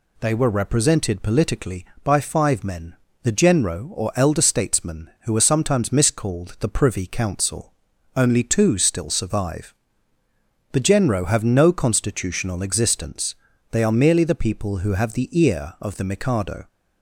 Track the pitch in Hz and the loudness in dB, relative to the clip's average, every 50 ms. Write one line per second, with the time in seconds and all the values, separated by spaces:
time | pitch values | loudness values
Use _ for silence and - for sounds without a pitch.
0 | _ _ _ _ - 113 113 110 131 120 101 101 98 - - 117 110 151 165 156 | _ _ _ _ -4 -2 0 2 0 2 2 0 -2 0 -2 0 2 2 2 2
1 | - - 104 95 - 104 110 143 165 - 120 - - 90 92 92 - _ _ - | 2 -2 -4 -2 -2 0 2 2 2 2 -2 -8 -8 -10 -10 -12 -12 _ _ -8
2 | _ 139 143 147 - - - 160 151 147 135 101 - 95 90 85 82 80 - _ | _ 0 0 0 0 -2 -2 0 2 2 0 -2 -4 -8 -8 -8 -12 -16 -18 _
3 | _ _ _ _ _ 120 107 - 165 175 180 165 113 87 85 87 117 170 - - | _ _ _ _ _ -4 0 4 4 4 4 4 2 0 -4 -6 -10 -10 -6 -6
4 | 107 104 - 127 131 151 151 160 147 - - 127 101 - - - - 87 82 80 | -6 -4 0 2 2 2 4 2 0 0 0 -2 -2 -2 -2 -4 -4 -6 -10 -10
5 | 80 - _ _ _ 117 110 110 - - 156 156 156 - 143 123 110 - 127 143 | -14 -16 _ _ _ -2 0 2 4 4 2 2 2 0 0 0 0 0 2 2
6 | 147 - - - - 101 87 87 87 - - - - - _ - 147 131 - 98 | 2 2 0 -4 -8 -8 -8 -8 -10 -14 -8 -6 -6 -4 _ 2 2 2 2 -2
7 | 92 - - - 117 104 90 - - - - - - _ _ _ _ _ _ _ | -8 -6 -4 -2 -2 -2 -2 -2 -4 -4 -4 -8 -16 _ _ _ _ _ _ _
8 | _ _ _ 131 127 123 117 120 120 _ - - 214 185 113 92 - - - 95 | _ _ _ 2 2 4 4 2 0 _ 2 4 4 4 4 2 0 0 0 -2
9 | 80 76 - - 98 87 - 104 92 85 80 80 - - _ _ _ _ _ _ | -8 -6 -6 -6 -4 -2 -2 -2 -2 -4 -8 -10 -14 -16 _ _ _ _ _ _
10 | _ _ _ _ _ _ _ _ _ _ _ _ _ _ - 135 123 - 202 208 | _ _ _ _ _ _ _ _ _ _ _ _ _ _ -2 0 4 4 4 4
11 | 196 139 101 92 92 85 113 113 107 117 120 135 156 175 175 - - 120 104 - | 4 2 2 0 0 0 0 0 2 2 4 6 6 4 4 2 -2 0 0 0
12 | - 107 - - - 92 85 - - 92 90 87 95 98 95 113 117 104 - - | -4 -4 -8 -6 -8 -6 -6 -6 -6 -6 -6 -6 -6 -2 0 0 0 0 0 -2
13 | 80 73 - - - - - _ _ _ _ _ _ _ - 113 113 110 113 117 | -6 -12 -8 -8 -8 -8 -8 _ _ _ _ _ _ _ -2 0 0 2 2 4
14 | 135 156 170 170 170 156 165 - - 110 107 - - 104 101 98 87 104 98 90 | 4 4 4 4 2 0 0 0 0 -2 -2 -2 -6 -6 -6 -4 -2 -2 0 0
15 | 117 110 - 123 131 - - 170 170 131 90 73 71 76 - _ - 104 92 - | -2 -2 -2 -6 -6 -2 0 2 2 2 2 -2 -8 -12 -14 _ -10 -10 -6 -4
16 | 98 95 98 - - 131 123 110 95 80 - - - _ _ _ _ _ _ _ | -4 -4 -4 -4 -2 -2 -2 -2 -4 -6 -8 -12 -14 _ _ _ _ _ _ _